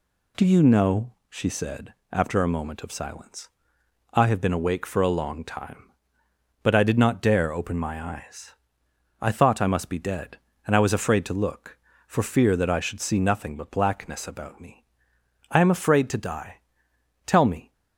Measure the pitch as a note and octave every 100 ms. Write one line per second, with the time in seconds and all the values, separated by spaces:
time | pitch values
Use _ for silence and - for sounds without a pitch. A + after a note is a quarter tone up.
0 | _ _ _ - F#3 F#3 C#3+ G#2+ G2 G2
1 | A#2+ _ _ - - - D2 C#2 - _
2 | _ - - G2+ F2 E2+ D2+ D2 - -
3 | C#2+ - - - - _ _ _ _ _
4 | _ - A#2 G2+ F2+ F2 E2+ F#2 - G2+
5 | F#2 E2+ D2+ D#2 D#2+ - - - _ _
6 | _ _ _ _ _ _ A2 G#2 G#2 A2+
7 | A#2 G#2 A2 G#2 D#2+ D#2+ E2+ F2 D#2 D#2+
8 | E2 D2+ - - - _ _ _ _ _
9 | _ _ C#3 - C3+ A2+ F#2+ F#2 - F2
10 | G2 F2+ - - _ _ - G#2 G#2 G2+
11 | - G#2+ F2+ F2+ G#2 - - _ _ _
12 | _ - G#2+ - A#2 F2+ F2 E2+ - G2+
13 | - G2+ F#2 - D2+ D2 - G2+ G2 G2
14 | - D2 - - D2 - F2 - _ _
15 | _ _ _ _ _ D#3 F3+ F3+ - D3
16 | C3 A2+ F#2 D#2 - - _ _ _ _
17 | _ _ - F#3 B2+ F#2 _ _ _